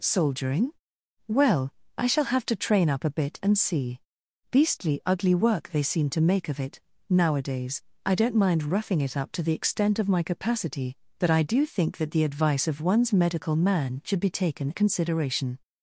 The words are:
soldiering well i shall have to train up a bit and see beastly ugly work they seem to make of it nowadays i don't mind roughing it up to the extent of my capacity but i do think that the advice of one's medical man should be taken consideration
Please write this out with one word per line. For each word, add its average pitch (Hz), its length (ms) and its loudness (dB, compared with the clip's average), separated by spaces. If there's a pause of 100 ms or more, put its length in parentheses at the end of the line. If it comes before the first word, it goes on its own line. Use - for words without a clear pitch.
soldiering 147 680 0 (560)
well 214 420 2 (260)
i 247 120 -2
shall 254 260 0
have 254 140 -2
to 233 80 0
train 190 340 2
up 143 160 -2
a 151 60 0
bit - 320 -4
and 202 120 4
see 127 440 -4 (500)
beastly 185 560 2
ugly 180 300 2
work 202 340 0
they 147 140 0
seem 147 260 0
to 156 120 0
make 185 280 2
of 139 100 -4
it 131 200 -8 (280)
nowadays 139 760 0 (200)
i 190 120 2
don't 220 180 0
mind 170 380 2
roughing 190 280 0
it 139 160 -2
up 135 180 -4
to 170 100 -4
the 160 100 0
extent 208 460 0
of 202 100 0
my 175 140 2
capacity 160 720 -4 (240)
but 175 100 2
i 160 140 4
do 254 240 0
think 165 300 -2
that 156 120 -2
the 156 140 0
advice 147 440 0
of 151 140 -4
one's 214 320 2
medical 170 420 0
man 156 480 0
should 190 160 -2
be 180 120 0
taken 151 420 -2
consideration 160 880 -2 (240)